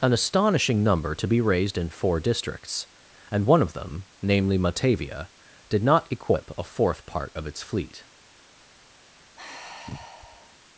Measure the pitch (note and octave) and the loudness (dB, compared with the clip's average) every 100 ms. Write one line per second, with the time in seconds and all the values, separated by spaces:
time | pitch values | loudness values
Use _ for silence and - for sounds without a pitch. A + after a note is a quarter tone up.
0 | B2+ A#2 - F#3+ G#3+ E3+ - A2 G#2+ F2+ | 4 2 2 2 2 2 2 2 4 2
1 | D#2 D#2+ F#2+ A#2 A2 F2+ G2+ - E2+ - | 0 -4 0 2 2 2 0 -2 -4 -2
2 | G2 E2 - - - - - - - - | 0 0 0 -2 -4 -12 -10 -10 -10 -20
3 | - - - G#2 G2+ E3 F#2 - - D#2+ | -20 -20 -4 0 4 4 4 -4 -10 -12
4 | F#2+ _ G2 G2+ G2 F#2+ F2+ - C3 G2 | -14 _ 2 4 4 2 0 0 0 0
5 | D#2+ D2 - - - - - G#2 A#2 D#3+ | -4 -10 -12 -18 -20 -20 -4 0 4 2
6 | - B2 - F#2+ - - F#2+ - G2+ D#2+ | 2 -8 0 0 0 -12 -10 0 0 0
7 | - E2+ C#2 D#2+ D2+ - - G#2+ D2 - | -6 -8 -6 -8 -10 -12 -6 -4 -6 -12
8 | - _ - - - - - - - - | -20 _ -20 -20 -20 -20 -20 -20 -20 -20
9 | - - - - - - - - - - | -20 -20 -20 -20 -18 -16 -16 -16 -14 -14
10 | - - - - - - - | -16 -20 -20 -20 -20 -20 -20